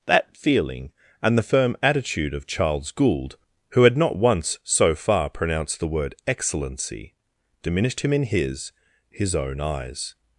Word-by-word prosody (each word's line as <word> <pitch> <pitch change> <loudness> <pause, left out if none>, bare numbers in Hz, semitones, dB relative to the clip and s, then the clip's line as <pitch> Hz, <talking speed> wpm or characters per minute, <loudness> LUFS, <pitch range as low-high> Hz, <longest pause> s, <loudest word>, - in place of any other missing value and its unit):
That - - +3
feeling 65 +1 0 0.3
and 115 +1 +3
the 115 - +3
firm 125 +2 +2
attitude 130 - +1
of 70 0 -8
Charles 75 -1 -2
Gould 65 -3 0 0.3
who 125 - +5
had 120 0 +9
not 165 - +1
once, 100 -8 +2
so - - +5
far, - - 0
pronounced 80 -2 -3
the 85 - -2
word 75 -3 -3
"Excellency," 65 -4 -4 0.5
diminished 95 - -1
him 145 - 0
in 145 0 +2
his 65 - -3 0.4
his 100 -3 -2
own 65 +1 -4
eyes. 70 -5 -6
80 Hz, 150 wpm, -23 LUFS, -, 0.5 s, had